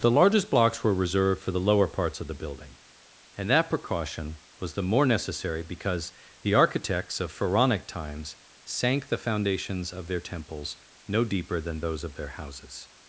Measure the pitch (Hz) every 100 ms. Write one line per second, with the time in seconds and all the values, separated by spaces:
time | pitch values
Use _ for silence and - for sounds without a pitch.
0 | 120 127 190 208 - 127 113 - 113 92
1 | 90 95 95 92 - 90 95 104 92 -
2 | 85 - 76 76 78 69 71 - - -
3 | - - - - 98 147 160 156 - 87
4 | 78 - 78 78 - - 87 - 92 113
5 | 143 110 - 87 90 80 80 87 101 90
6 | - - - - 104 110 160 - - 90
7 | - - 87 - 95 101 131 101 - 85
8 | 76 73 76 - - - - - 123 139
9 | 139 - - 107 101 92 - 95 90 92
10 | 87 90 - 85 76 78 73 - - -
11 | - 110 117 95 85 87 82 78 82 80
12 | 78 76 73 - 73 71 - - - -